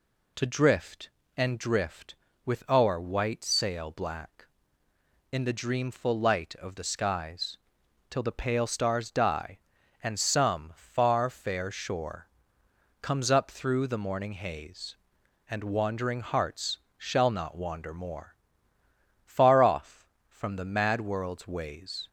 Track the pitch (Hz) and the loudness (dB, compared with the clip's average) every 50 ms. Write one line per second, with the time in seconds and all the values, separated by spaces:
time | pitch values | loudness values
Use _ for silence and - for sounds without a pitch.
0 | _ _ _ _ _ _ _ - 143 123 - - 147 147 113 87 - - - _ | _ _ _ _ _ _ _ -4 -4 -4 2 4 6 6 6 4 0 -12 -18 _
1 | - - _ _ _ _ _ - 131 127 123 113 - 120 117 104 87 80 - - | -20 -20 _ _ _ _ _ -2 -2 -2 -2 -4 -2 2 2 2 2 0 -6 -16
2 | - - - _ _ _ _ _ _ 127 120 - - - 131 131 120 101 90 85 | -20 -20 -20 _ _ _ _ _ _ -4 -4 -4 0 4 4 6 6 4 2 -2
3 | 90 90 92 101 104 110 113 - - - - - 113 101 87 85 80 80 80 - | -4 -2 0 0 0 0 -2 -6 -4 0 0 0 0 0 -4 -4 -8 -8 -8 -6
4 | 92 82 80 82 78 - _ - - _ _ _ _ _ _ _ _ _ _ _ | -6 -6 -6 -8 -12 -14 _ -20 -20 _ _ _ _ _ _ _ _ _ _ _
5 | _ _ _ _ _ _ - 131 127 123 120 110 - 120 127 127 127 127 - - | _ _ _ _ _ _ -4 -2 0 -2 -2 -2 -2 -2 -2 -2 -2 -4 -6 -2
6 | - 123 117 110 110 113 110 90 80 _ - - - 95 92 - 87 - - - | 0 0 2 4 4 4 4 4 0 _ -14 -12 -12 -12 -10 -8 -8 -8 -4 -2
7 | 107 101 95 87 80 80 87 90 - - - _ _ _ _ _ _ _ _ _ | 0 0 0 -2 -6 -8 -8 -8 -10 -10 -10 _ _ _ _ _ _ _ _ _
8 | _ _ - 139 117 113 - - - 127 120 120 120 113 - - 127 117 117 120 | _ _ -6 -2 -2 -2 -4 -2 -2 0 0 0 0 -2 -2 0 0 0 0 0
9 | 113 - _ 131 117 101 78 76 - - 95 _ _ _ _ _ _ _ _ _ | -4 -2 _ 2 2 2 2 0 -6 -10 -16 _ _ _ _ _ _ _ _ _
10 | - 113 107 98 - - - 147 139 117 90 78 76 82 - - - - _ - | -6 -6 -4 -2 0 2 2 4 4 2 0 -2 -8 -14 -18 -20 -20 -6 _ 2
11 | 120 120 117 117 120 127 - - - 104 95 90 92 95 - - - - 101 82 | 4 4 4 2 0 -2 -6 -6 -6 -4 -4 -2 -4 -6 -8 -8 -6 -4 -4 -4
12 | 80 76 80 85 - _ _ _ _ _ _ _ _ _ _ _ _ _ _ _ | -4 -8 -10 -12 -18 _ _ _ _ _ _ _ _ _ _ _ _ _ _ _
13 | - - 139 139 123 123 135 135 - - - - - 131 127 131 135 131 120 107 | -4 -4 -2 -2 2 4 4 4 4 0 -16 -6 -2 -2 0 0 0 -2 -4 -4
14 | 101 95 95 95 101 104 107 95 104 92 80 76 76 - - - - - - _ | -4 -4 -4 -4 -6 -8 -10 -8 -8 -8 -8 -8 -12 -14 -14 -14 -14 -14 -16 _
15 | _ _ _ _ _ _ _ _ _ - 113 107 104 104 101 107 107 107 113 117 | _ _ _ _ _ _ _ _ _ -8 -8 -6 -4 -2 0 0 0 0 -2 -2
16 | 123 123 120 123 113 - - 131 98 - - - - - - - _ _ _ _ | -2 -2 -4 -4 -6 -2 0 0 0 -2 -4 -6 -6 -6 -6 -6 _ _ _ _
17 | - - - 135 127 123 110 92 82 73 - 87 90 87 80 82 78 78 80 85 | -12 0 2 4 4 4 2 0 -4 -6 -6 -6 -6 -6 -6 -6 -8 -10 -10 -8
18 | 90 90 80 76 76 - _ _ _ _ _ _ _ _ _ _ _ _ _ _ | -8 -8 -8 -10 -12 -16 _ _ _ _ _ _ _ _ _ _ _ _ _ _
19 | _ _ _ _ _ _ - - 131 127 131 131 127 110 80 73 - - - _ | _ _ _ _ _ _ 4 6 8 10 10 10 8 8 6 2 -4 -14 -20 _
20 | _ _ _ _ _ _ _ - - 104 98 92 92 95 98 104 104 107 110 117 | _ _ _ _ _ _ _ -8 -6 -6 -6 -6 -6 -2 0 2 2 2 0 0
21 | 107 101 101 95 92 90 90 - - - 90 87 80 76 73 85 95 90 - - | -2 -2 -2 -2 -2 -4 -6 -8 -10 -8 -6 -6 -6 -6 -10 -14 -14 -14 -12 -12
22 | - _ | -12 _